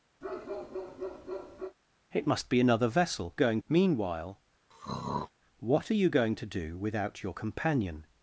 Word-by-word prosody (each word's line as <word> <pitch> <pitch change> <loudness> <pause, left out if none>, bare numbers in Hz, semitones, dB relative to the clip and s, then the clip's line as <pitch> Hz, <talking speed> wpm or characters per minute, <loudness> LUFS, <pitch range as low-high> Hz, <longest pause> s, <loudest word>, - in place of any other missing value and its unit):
It - - -1
must - - +1
be 125 -2 +5
another 125 -1 +6
vessel, 110 - +1
going. 110 -2 +3
Meanwhile, 105 - +2 1.2
what 140 - +1
are 215 -2 +3
you 180 -3 +5
going 110 -6 +3
to - - -9
do 85 -5 -6
without 105 +1 -3
your 95 -4 -6
companion?" 105 - -2
110 Hz, 115 wpm, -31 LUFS, 95-135 Hz, 1.2 s, another